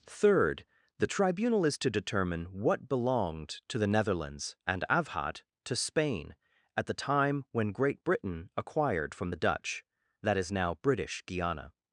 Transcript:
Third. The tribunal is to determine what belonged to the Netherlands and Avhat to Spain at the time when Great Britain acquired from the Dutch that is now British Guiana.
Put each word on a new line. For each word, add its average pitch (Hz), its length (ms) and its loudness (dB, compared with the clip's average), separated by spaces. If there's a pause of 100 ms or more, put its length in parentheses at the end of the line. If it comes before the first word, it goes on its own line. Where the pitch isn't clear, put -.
Third. 139 600 4 (340)
The - 80 4
tribunal 196 580 2
is 143 140 2
to - 100 0
determine 95 560 0
what 101 420 -2
belonged 117 800 0
to - 80 -4
the 107 100 4
Netherlands 90 680 0 (120)
and 92 220 -2
Avhat 104 540 -2 (220)
to 127 100 -2
Spain 117 600 -2 (420)
at 110 80 -2
the 110 80 -4
time 143 580 2
when 107 200 0
Great 127 320 -2
Britain 95 520 -2
acquired 107 600 -2
from 90 160 -4
the 87 80 -4
Dutch - 480 -4 (380)
that 101 140 2
is 90 140 -2
now 90 320 0
British 107 420 -2
Guiana. 85 480 -4 (200)